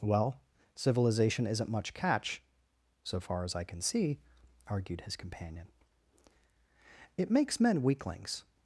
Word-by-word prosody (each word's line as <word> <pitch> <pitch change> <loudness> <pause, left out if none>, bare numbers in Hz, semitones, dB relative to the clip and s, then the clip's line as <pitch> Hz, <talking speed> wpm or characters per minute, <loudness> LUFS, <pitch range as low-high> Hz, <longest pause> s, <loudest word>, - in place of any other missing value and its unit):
"Well, 105 +6 +2 0.3
civilization 120 -2 +4
isn't 110 +1 -1
much 110 -2 -3
catch, - - 0 0.6
so 90 - -3
far 90 -1 -4
as 90 0 -4
I 85 - -3
can 90 -1 -12
see," 155 - +1 0.5
argued 95 -5 -5
his 105 -3 -6
companion. 85 -2 -12 1.5
"It 185 +2 0
makes 275 +3 +4
men 230 - +5
weaklings." 135 +1 -1
110 Hz, 125 wpm, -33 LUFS, 90-135 Hz, 1.5 s, men